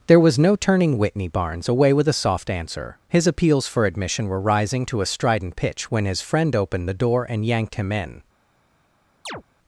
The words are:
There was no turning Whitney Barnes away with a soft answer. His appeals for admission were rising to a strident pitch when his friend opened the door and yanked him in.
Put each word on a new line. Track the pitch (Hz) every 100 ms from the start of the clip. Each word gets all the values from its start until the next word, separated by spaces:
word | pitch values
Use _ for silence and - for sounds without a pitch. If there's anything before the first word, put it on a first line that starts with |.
| -
There | 170
was | 165 127
no | 170
turning | 208 - 185 170 120
Whitney | 104 101 90
Barnes | 98 85 85 104
away | 123 139
with | 139 151
a |
soft | 131 113 92 -
answer. | 90 82 - 60 - _
His | 170 165
appeals | - 170 143 -
for | -
admission | 104 87 90 - 104
were | 95
rising | 101 107 104 127 123
to | 113
a |
strident | 92 - 131 110 92
pitch | - 113 - -
when | 113
his | 101 92
friend | - 156 160
opened | 120 98 95 87
the |
door | 95 120 120 120
and | 113
yanked | 110 117 110
him | - 98
in. | 107 87 58 _ _ _ _ _ _ _ _ _ _ - - _ _